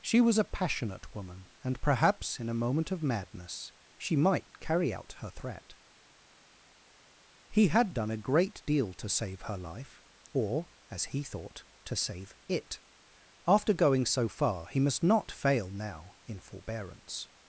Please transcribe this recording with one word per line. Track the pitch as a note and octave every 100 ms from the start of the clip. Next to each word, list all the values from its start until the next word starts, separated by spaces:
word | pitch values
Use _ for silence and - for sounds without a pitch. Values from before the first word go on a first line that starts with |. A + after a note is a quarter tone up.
She | - A3+
was | A#3 G#3+
a |
passionate | G3 - F3 - A2 F#2 -
woman, | A2 F#2 F#2 F#2 -
and | B2+ B2+
perhaps | - A#2+ E3+ - - -
in | A#2
a |
moment | A#2 A#2+ C#3+ D#3+
of | F3+
madness | D3+ A2+ F#2 F2+ F2+ - - - - -
she | -
might | D3 F3 E3 - -
carry | - E3 D#3
out | F#2 - -
her | G2+
threat. | - B2+ G2+ - - - - - - _ - _ - _ _ _ _ - _ - _ -
He | - G3
had | G3 G#3+
done | A#2+ G#2+
a | A2
great | A#2 D3 G3 -
deal | - D3 G2+
to | F2+ G#2
save | - G2+ F#2+
her | - G2
life | F2 F#2 C3+ - - _ -
or, | C3+ G#2 C3 F3 - _
as | F#2+ -
he | C#3
thought, | C#3+ F2 F2+ - - -
to | - A2+
save | - F#2 F#2+ - -
it. | F3+ - - _ _ _ - - _ -
After | G#3 -
going | F3 D#3+ C3+ B2
so | - A#2
far | - C3+ F#2 E2
he | C3+
must | C#3+ -
not | E3+ G#3+ -
fail | - C#3 C3+ F#2+
now | G2 G#2+ D#2+ F2+ - -
in | G#2
forbearance. | - F#2+ F2+ A2+ F#2+ - - - - _